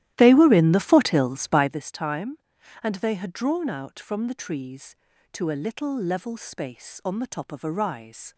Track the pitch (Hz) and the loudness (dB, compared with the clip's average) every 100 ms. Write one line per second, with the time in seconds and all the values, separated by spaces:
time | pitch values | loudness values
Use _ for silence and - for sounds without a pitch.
0 | _ - 240 262 320 190 160 185 - 320 | _ 6 8 8 8 6 6 2 6 4
1 | - 156 127 131 - 151 139 156 - - | 6 0 0 -4 0 0 0 -4 -12 -8
2 | 156 147 220 311 _ _ _ - 220 190 | -6 -6 -8 -12 _ _ _ -10 -8 -4
3 | 220 202 196 - 247 339 311 139 135 - | -4 -4 -8 -6 -4 -2 -4 -6 -10 -16
4 | - 208 233 254 - 151 127 131 - _ | -10 -8 -6 -8 -8 -10 -10 -16 -20 _
5 | _ _ _ - 165 143 185 - 294 269 | _ _ _ -8 -6 -4 -8 -8 -8 -6
6 | 175 185 240 226 - - 139 120 - - | -4 -6 -8 -14 -14 -12 -12 -12 -20 -12
7 | 190 202 247 - - 143 160 175 208 123 | -8 -8 -8 -10 -12 -10 -8 -4 -4 -6
8 | 113 113 - | -16 -20 -20